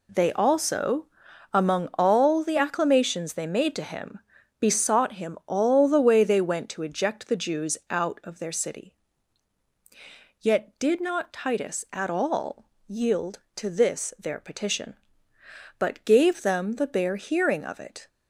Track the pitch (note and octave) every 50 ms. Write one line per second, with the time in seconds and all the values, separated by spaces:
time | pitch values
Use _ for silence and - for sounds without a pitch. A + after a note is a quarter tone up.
0 | _ _ - F#3+ F3 E3 - - - - D#4 - - - - - - - B3 D#4
1 | - _ _ _ _ - - - - _ - G3 F#3+ F#3 F#3 F#3 F3 - - -
2 | F3+ F#3 G#3 A#3+ C4 D4+ D#4 D#4+ D#4 D#4+ D#4 D4 C#4 D4 - - D#4+ C#4+ C#4 B3+
3 | B3+ - - F3+ E3+ D#3 - - D#3+ D#3+ F3 A3+ D4+ D#4+ D4 - D#3 - - -
4 | - - - G3 _ _ _ - _ _ _ _ - G#3+ G3+ - - - G#3+ A#3
5 | B3+ - A3+ F#3 F3 E3 D#3+ - _ - F#3 F#3+ G#3+ A#3+ C4 C#4 C#4+ C#4 D4+ D4+
6 | B3+ A#3+ A3+ A3 G#3+ - G#3 G3 F#3 E3+ F3 E3+ - - - - D#3+ D#3 D3 -
7 | F#3+ G3+ G#3+ - - - A#3 F3+ - E3+ E3 D3+ D#3 D#3+ - - _ _ F3+ F3
8 | E3+ E3+ - - - F3+ E3+ - E3 E3 D#3+ - - E3 - - - - _ _
9 | _ _ _ _ _ _ _ _ _ _ _ _ _ _ _ _ _ _ _ -
10 | - - - - _ _ _ _ - A3 A3 G3+ A3 _ _ _ B3+ C#4+ E4+ E4+
11 | F4 F4+ F4 F4 - _ - - - C4 B3 - - - - - - _ - F#3+
12 | F#3+ F#3 E3+ F3+ - D#4 A3+ - - - - - _ _ _ _ _ - G3 A3+
13 | A#3+ A#3 G#3 E3+ E3+ F3+ G3+ - _ _ _ - - G3+ E3+ F#3 A#3+ F#3+ - -
14 | - - - - - D#3+ D3 - _ - - - G#3+ G3+ - - - - - _
15 | _ _ _ _ _ _ _ _ _ - - - - - _ _ F#3 - - -
16 | _ - G#3+ B3 D#4 F4+ F4 - - G3+ F#3 F3+ F#3 G3+ A#3 A#3+ C#4+ C#4 - F#3+
17 | F3+ F3+ F#3+ G3 - - D4+ F4 F#4 E4 G3+ D3+ - - - - - - _ -
18 | - _ _ _ _